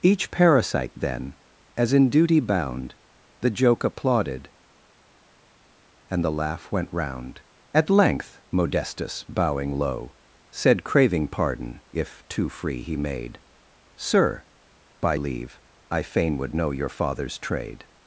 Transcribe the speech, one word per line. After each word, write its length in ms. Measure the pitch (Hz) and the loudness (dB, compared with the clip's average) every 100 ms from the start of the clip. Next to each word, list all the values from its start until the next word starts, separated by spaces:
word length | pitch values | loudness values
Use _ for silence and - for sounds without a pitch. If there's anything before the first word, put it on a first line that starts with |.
Each 280 | 180 202 - | 4 4 -2
parasite, 640 | - 175 139 - - 62 | 4 6 6 4 -2 -4
then, 400 | - 71 62 67 69 _ _ _ - | -4 -4 -4 -8 -12 _ _ _ -4
as 160 | 120 | 2
in 160 | 139 131 | 4 6
duty 300 | 143 165 160 | 4 4 2
bound, 560 | 107 95 69 64 64 - _ _ _ _ | 2 0 0 -6 -8 -14 _ _ _ _
The 100 | 123 | -2
joke 320 | 104 127 120 | 2 4 4
applauded, 680 | 107 - 131 120 78 65 - _ _ _ _ _ _ _ _ _ _ _ _ _ _ _ _ | 0 -2 0 0 0 -6 -12 _ _ _ _ _ _ _ _ _ _ _ _ _ _ _ _
and 120 | 90 | -2
the 80 | 80 | 0
laugh 400 | 78 78 80 - | 0 -4 -6 -4
went 220 | 98 82 | -4 -2
round. 480 | 85 73 64 64 - _ _ _ | -4 -4 -6 -12 -16 _ _ _
At 160 | 156 156 | -2 4
length 500 | 202 165 71 - - _ | 4 4 0 -6 -20 _
Modestus, 760 | 92 82 82 - - - - - | 0 0 -2 -4 -8 -8 -8 -6
bowing 460 | - 85 71 69 | -2 0 0 -2
low, 400 | 69 71 60 62 _ _ _ _ | -2 -2 -4 -10 _ _ _ _
Said 320 | - 135 104 | 0 2 2
(craving 460 | - 143 127 82 73 | 2 2 4 2 -2
pardon, 520 | - 78 62 60 58 _ | -2 -2 -2 -8 -12 _
if 320 | 80 76 - _ | -6 -6 -8 _
too 200 | - 80 | -4 -4
free 340 | - 82 64 | -4 -6 -6
he 140 | 71 73 | -6 -4
made), 420 | 73 65 60 - _ _ _ _ _ - | -4 -6 -8 -14 _ _ _ _ _ -12
"Sir, 480 | - 208 110 55 - _ _ _ _ _ | 0 2 2 -2 -14 _ _ _ _ _
by 140 | 85 73 | -2 0
leave, 420 | 71 62 64 - _ _ _ | -2 -6 -8 -16 _ _ _
I 100 | 85 | -4
fain 380 | 78 - 82 71 | -2 0 0 0
would 160 | 65 | -2
know 160 | 82 80 | -2 -2
Your 180 | 67 69 | -2 -6
father's 480 | - 73 69 65 - | -4 -4 -4 -8 -8
trade!" 480 | - 73 55 53 - _ | -6 -6 -6 -14 -20 _